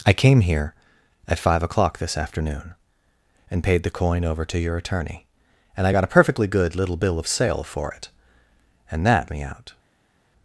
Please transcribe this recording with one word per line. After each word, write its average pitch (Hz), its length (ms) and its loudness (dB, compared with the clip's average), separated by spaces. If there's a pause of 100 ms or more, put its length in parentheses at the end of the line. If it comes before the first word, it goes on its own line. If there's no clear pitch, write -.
I 101 100 4
came 131 280 6
here 78 320 0 (540)
at 82 100 0
five 82 240 2
o'clock 85 380 0
this - 180 -6
afternoon, 76 560 -6 (760)
and 87 120 -4
paid 87 200 2
the 90 80 -4
coin 87 340 0
over 80 200 -2
to - 120 -6
your 85 180 -2
attorney, 82 520 -8 (500)
and 95 80 0
I 95 80 2
got 98 120 4
a - 100 -6
perfectly 131 340 4
good 92 260 0
little 90 220 -2
Bill 87 240 0
of - 80 -8
Sale - 360 -2
for - 280 -8
it - 160 -18 (840)
and 82 140 -2
that 113 260 2
me 73 140 -8
out. - 300 -14 (720)